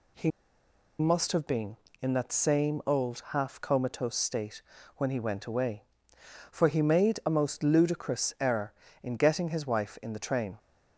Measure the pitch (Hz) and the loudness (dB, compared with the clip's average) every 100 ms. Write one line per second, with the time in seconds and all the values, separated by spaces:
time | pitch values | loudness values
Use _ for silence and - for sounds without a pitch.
0 | _ - 160 - _ _ _ _ _ - | _ -4 -4 -4 _ _ _ _ _ -2
1 | 156 170 - 175 147 123 104 110 _ _ | 2 2 2 -2 0 -4 -4 -10 _ _
2 | 131 127 123 - - 147 147 151 - 143 | -2 -2 -2 -2 2 2 2 -2 0 0
3 | 127 120 - 147 135 - - 135 127 - | 0 -6 -6 -4 -4 -8 0 0 0 -4
4 | 120 - - 117 107 - _ - - - | -4 -4 -4 -4 -4 -10 _ -20 -20 -6
5 | 135 131 110 98 117 113 127 104 _ _ | -4 -2 -2 -4 -4 -2 -2 -4 _ _
6 | _ _ - - - - 160 156 151 165 | _ _ -20 -20 -20 2 2 4 4 6
7 | 214 214 - 156 147 - 147 160 170 175 | 4 2 0 0 0 0 4 6 6 2
8 | - 120 - - 135 113 104 _ - - | -4 -4 -4 -2 0 0 -4 _ -20 -12
9 | 123 117 147 156 170 160 139 113 104 - | -8 2 2 2 -4 -4 0 -2 -2 -8
10 | 117 107 - 131 104 98 _ _ _ | -10 -8 -4 -2 -2 -8 _ _ _